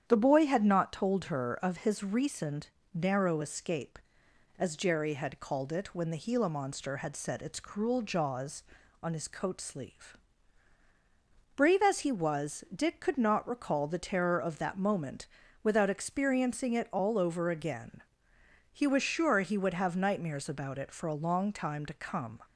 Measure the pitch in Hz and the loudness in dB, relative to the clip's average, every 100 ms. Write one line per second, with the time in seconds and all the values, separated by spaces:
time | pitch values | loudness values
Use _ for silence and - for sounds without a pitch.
0 | _ 226 254 302 302 262 208 196 - - | _ 6 8 8 6 4 6 4 2 -2
1 | - 190 160 143 120 - 180 170 220 202 | 0 0 -2 -2 -2 -2 -4 0 -2 -2
2 | 196 220 285 - 151 147 - _ _ 170 | -2 0 0 -2 -4 -4 -8 _ _ -2
3 | 185 196 185 160 147 - - 160 - - | 2 2 2 0 -2 -6 -4 -4 -6 -16
4 | _ _ _ _ _ - 185 151 190 160 | _ _ _ _ _ -4 -2 0 0 2
5 | 151 139 170 170 - 139 139 165 202 175 | 0 -2 -6 -8 -4 -4 -2 -4 -4 -4
6 | 165 160 - 240 196 151 139 - 139 139 | -4 -4 -2 0 0 -2 -6 -6 -6 -6
7 | 160 143 - 120 160 - - 202 226 254 | -6 -6 -6 -6 -8 -10 -10 -4 0 0
8 | 208 180 147 127 139 - - - - _ | 0 0 0 -2 -8 -10 -18 -20 -20 _
9 | 165 160 - - 190 - - 147 117 _ | -6 -6 -8 -6 -6 -6 -10 -12 -12 _
10 | - - _ _ _ _ _ _ _ _ | -20 -20 _ _ _ _ _ _ _ _
11 | _ _ _ - _ - 294 381 403 - | _ _ _ -20 _ 4 6 8 4 4
12 | 285 220 160 147 147 - - 180 285 - | -2 0 0 0 -2 -8 -12 -2 -2 0
13 | - - 214 208 - 240 - 147 147 175 | -4 2 2 2 0 -8 -2 0 0 -4
14 | - 185 180 175 170 151 156 196 196 202 | -2 0 2 2 0 -4 -6 0 0 0
15 | 135 - - - - _ 220 214 196 196 | -2 -10 -16 -20 -20 _ 2 4 2 0
16 | - - 277 254 254 - 254 233 - 196 | -6 0 2 2 0 -2 -2 -2 -2 0
17 | 196 226 175 170 170 170 160 120 117 - | 0 2 0 0 -2 -2 -4 -6 -10 -18
18 | - _ _ _ - - _ - 285 269 | -20 _ _ _ -20 -20 _ -2 2 2
19 | - - 330 208 190 208 190 170 190 180 | 2 0 4 4 2 0 0 0 0 2
20 | 196 196 165 143 - 143 139 135 139 - | 0 0 -2 -4 -6 -6 -6 -6 -10 -6
21 | 165 147 165 180 202 202 160 147 147 - | -4 -2 0 0 0 -4 -6 -6 -8 -10
22 | - 175 117 113 - | -6 -6 -6 -12 -20